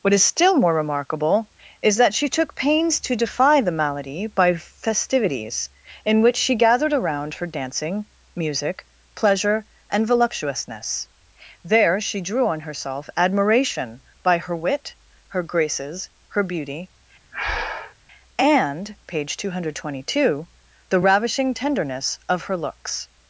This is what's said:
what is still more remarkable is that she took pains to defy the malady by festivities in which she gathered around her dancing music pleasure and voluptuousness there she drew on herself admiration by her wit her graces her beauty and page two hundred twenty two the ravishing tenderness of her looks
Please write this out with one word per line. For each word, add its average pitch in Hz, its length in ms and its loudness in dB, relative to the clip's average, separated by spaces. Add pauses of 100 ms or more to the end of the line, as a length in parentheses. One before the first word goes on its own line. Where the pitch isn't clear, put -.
what 196 120 4
is 196 80 4
still 370 340 4
more 180 160 4
remarkable 156 720 0 (360)
is 208 140 2
that 233 180 4
she 294 120 -2
took - 280 -2
pains 311 460 0
to - 140 -2
defy 262 460 4
the 190 100 0
malady 147 540 -4
by 180 300 2
festivities 170 1120 -2 (340)
in 214 200 4
which 240 140 4
she - 180 0
gathered 240 360 4
around 151 440 -2
her 175 100 -6
dancing 160 600 -6 (300)
music 156 520 -4 (260)
pleasure 208 540 2 (240)
and 214 160 0
voluptuousness 151 1000 -2 (560)
there 196 380 2
she 208 180 -6
drew 214 280 -2
on 156 140 -2
herself 143 540 -8
admiration 190 840 2 (220)
by 175 160 4
her 175 160 -4
wit 175 400 -4 (320)
her 185 160 -4
graces 156 680 -4 (200)
her 208 120 -2
beauty 170 480 -6 (1500)
and 208 560 2 (120)
page 147 320 -6
two 196 140 -6
hundred 170 220 -4
twenty 139 480 -4
two 165 240 0 (440)
the 185 100 4
ravishing 220 540 2
tenderness 175 760 -2
of 175 160 -2
her 190 140 -4
looks - 500 -8 (220)